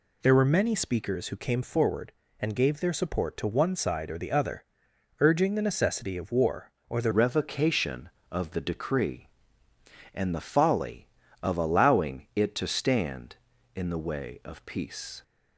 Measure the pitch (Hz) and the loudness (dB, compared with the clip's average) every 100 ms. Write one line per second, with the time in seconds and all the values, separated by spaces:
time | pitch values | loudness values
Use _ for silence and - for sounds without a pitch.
0 | _ _ 131 131 135 170 226 226 - 120 | _ _ 6 6 6 4 2 -2 0 -2
1 | - 90 - 101 - 120 - 165 123 76 | 0 -4 -4 -8 -2 -2 0 2 2 0
2 | - _ _ _ 110 107 135 147 180 - | -10 _ _ _ -4 2 2 2 -4 -2
3 | 175 - 82 - 107 113 175 185 - 78 | -2 -2 -2 -2 -2 0 0 0 -2 -2
4 | 78 82 87 143 113 - _ _ _ _ | -4 -6 -2 -2 -2 -6 _ _ _ _
5 | _ _ 151 165 190 208 208 - 90 - | _ _ 4 4 0 0 -2 0 -2 -2
6 | 104 90 87 123 113 - - _ _ 117 | -6 -6 -2 2 2 0 -14 _ _ -2
7 | 113 101 123 147 147 - 156 - - 64 | 2 4 4 2 -2 0 0 0 -4 -6
8 | 80 _ _ 87 82 85 76 85 - 135 | -12 _ _ -4 -4 -4 -4 -6 -2 -2
9 | 85 62 - _ _ _ _ _ - - | -2 -6 -16 _ _ _ _ _ -20 -20
10 | - - 95 80 - 143 160 110 64 60 | -16 -4 -2 -2 0 2 4 2 -2 -10
11 | _ _ _ _ - 85 80 87 131 117 | _ _ _ _ -2 0 2 4 6 4
12 | 76 67 - - 104 - 90 - - 127 | 2 -6 -6 -2 -2 -2 -6 -2 0 0
13 | 78 65 58 - _ _ _ - 87 85 | 0 -6 -14 -20 _ _ _ -6 -4 -4
14 | 80 76 64 64 - 76 - - 78 - | -4 -6 -8 -12 -14 -16 -10 -8 -8 -12
15 | - - _ _ _ | -14 -16 _ _ _